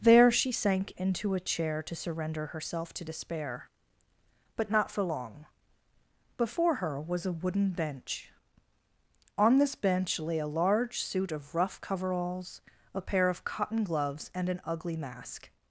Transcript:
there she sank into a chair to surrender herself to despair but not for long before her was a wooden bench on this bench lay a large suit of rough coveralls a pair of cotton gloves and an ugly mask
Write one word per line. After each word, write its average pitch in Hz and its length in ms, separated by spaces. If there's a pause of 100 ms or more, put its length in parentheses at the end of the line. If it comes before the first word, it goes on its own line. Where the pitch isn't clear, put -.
there 233 280
she 247 200
sank 196 460
into 190 380
a 185 40
chair 156 440
to - 120
surrender 156 520
herself 165 480
to 165 100
despair 147 640 (840)
but 208 160
not 214 180
for 208 140
long 143 420 (920)
before 320 380
her 151 240
was 170 280
a 185 40
wooden 185 380
bench 156 640 (1040)
on 233 220
this 285 160
bench 185 440
lay 160 200
a 151 80
large 196 560
suit 185 280
of 147 220
rough 175 280
coveralls 180 800 (340)
a 196 60
pair 185 280
of 180 140
cotton 220 400
gloves 151 500
and 180 160
an 180 160
ugly 165 320
mask 123 540 (180)